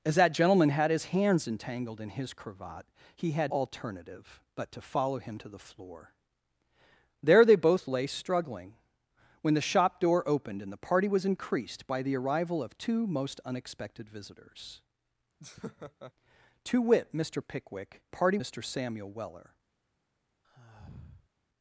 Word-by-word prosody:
As 155 0 0
that 180 -3 +7
gentleman 170 +1 +5
had 150 +2 +2
his 160 -1 0
hands 185 -4 +2
entangled 115 0 -7
in 105 - -10
his 130 +4 -8
cravat, 95 -6 -15 0.3
he 170 - -4
had 150 -2 -2
alternative 125 - -8
but - - -9
to - - -14
follow 135 0 -2
him 110 -3 -12
to - - -16
the 100 -1 -17
floor. 90 -5 -19 1.1
There 220 +10 +10
they 220 -2 +9
both 165 -2 +2
lay 130 +1 -2
struggling, 130 - -4 0.7
when 155 -1 +2
the 150 - +1
shop 180 0 +2
door 175 -2 +2
opened, 115 -9 -2
and 100 -1 -12
the 100 - -13
party 185 - +1
was 195 -1 0
increased 195 -1 -4
by 130 -1 -3
the 135 0 -2
arrival 160 +6 -2
of - - -13
two 230 -1 -2
most 135 -6 -5
unexpected 115 -3 -11
visitors, 105 -2 -16 1.8
to 245 0 +1
wit, 235 -1 +3
Mister 160 0 -4
Pickwick - - -13
party 185 +3 +1
Mister 125 - -7
Samuel 110 -5 -7
Weller. 110 +2 -13
140 Hz, 140 wpm, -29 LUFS, 115-175 Hz, 1.8 s, There